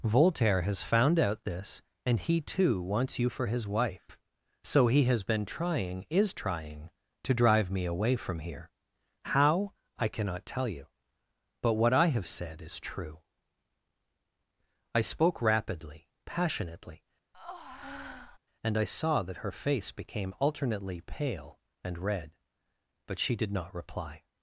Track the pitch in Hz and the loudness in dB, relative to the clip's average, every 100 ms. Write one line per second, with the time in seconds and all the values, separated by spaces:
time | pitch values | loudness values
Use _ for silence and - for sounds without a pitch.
0 | 113 113 175 - 113 92 90 98 - 117 | 4 6 4 4 2 4 2 -2 0 2
1 | 135 170 107 110 - 87 104 - _ _ | 4 4 2 0 -4 -6 -8 -12 _ _
2 | 127 120 - 170 - - 180 98 90 107 | 0 0 2 0 0 2 2 2 0 0
3 | 131 - 120 - 117 120 104 104 120 90 | 0 0 -2 0 -2 -2 0 0 0 -4
4 | - - _ _ _ _ - 143 123 135 | -20 -20 _ _ _ _ 2 4 6 6
5 | 123 120 98 110 104 - 175 156 92 92 | 4 2 0 -2 -2 -4 -2 0 -2 -4
6 | - 170 208 - 101 85 78 76 78 _ | 0 0 0 0 -4 -4 -6 -10 -14 _
7 | _ _ - 117 117 110 95 95 87 87 | _ _ -2 4 6 6 2 0 -2 0
8 | 113 127 - 82 76 69 - _ _ _ | 0 0 -2 -4 -6 -10 -14 _ _ _
9 | _ _ - 135 147 170 202 _ _ - | _ _ -2 2 4 2 -2 _ _ -4
10 | 110 - 101 90 - 127 127 76 69 _ | -4 0 -2 -2 -6 -4 -4 -6 -12 _
11 | _ _ _ _ _ _ 117 110 117 131 | _ _ _ _ _ _ 0 4 4 6
12 | 170 120 90 - 82 80 78 - - - | 4 2 0 -2 -4 -8 -6 -6 -4 -6
13 | 80 76 _ _ _ _ _ _ _ _ | -8 -10 _ _ _ _ _ _ _ _
14 | _ _ _ _ _ _ _ _ _ 117 | _ _ _ _ _ _ _ _ _ 2
15 | 113 - 170 - 113 110 - 85 76 78 | 4 4 2 4 2 2 0 -8 -8 -16
16 | _ _ - - 175 - 85 82 - 80 | _ _ -8 -2 0 0 -4 -8 -14 -16
17 | _ _ _ - 339 359 285 262 269 277 | _ _ _ -18 -16 -14 -16 -14 -12 -12
18 | 269 262 - - _ _ 113 107 104 - | -12 -14 -18 -20 _ _ -2 0 2 2
19 | 160 139 90 90 104 - 147 135 - - | 2 0 0 -6 -6 -4 -2 0 -2 -8
20 | - - 95 - 143 147 131 107 98 87 | -8 -4 -4 0 0 2 -2 0 -4 -6
21 | - - 147 85 71 - _ _ 95 85 | -8 -4 -4 -4 -10 -18 _ _ -8 -4
22 | 95 98 78 _ _ _ _ _ _ _ | -2 -2 -6 _ _ _ _ _ _ _
23 | - 95 - 113 104 98 80 87 - - | -8 -4 0 0 0 -2 -4 -8 -6 -6
24 | 80 80 _ _ | -6 -10 _ _